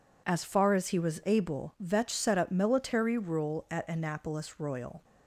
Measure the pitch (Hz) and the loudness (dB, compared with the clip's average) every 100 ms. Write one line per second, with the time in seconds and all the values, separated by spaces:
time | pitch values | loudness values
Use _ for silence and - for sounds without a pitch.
0 | _ _ - 170 - 202 202 196 180 180 | _ _ -2 -2 2 4 4 4 2 0
1 | 165 156 190 220 170 135 147 _ 175 208 | 0 -2 2 2 2 -6 -8 _ 0 0
2 | 240 - - 185 170 185 208 262 - 233 | 0 -2 2 2 2 2 4 2 2 0
3 | 226 233 180 160 151 156 - 165 - 165 | 2 0 -2 -2 -2 -4 -4 -6 -4 -4
4 | 160 151 160 151 151 - 147 127 120 - | -4 -6 -6 -6 -8 -6 -6 -4 -8 -12
5 | _ _ | _ _